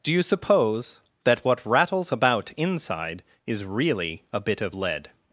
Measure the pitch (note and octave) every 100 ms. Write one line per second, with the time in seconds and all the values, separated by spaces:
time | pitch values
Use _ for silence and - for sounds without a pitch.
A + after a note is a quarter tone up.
0 | - F3 F3 G3 - G3 A2+ A2 B2 -
1 | _ _ - A#2+ - - G#2 B2+ F3 F#3+
2 | F3 C3 B2+ A2+ - - E3+ F3 - D#2+
3 | D#2+ F2 _ _ - G#2+ G2 G#2 D#3+ A2
4 | E2+ E2 _ G#2+ G2+ G2+ G2+ F#2+ F#2+ D2+
5 | - _ _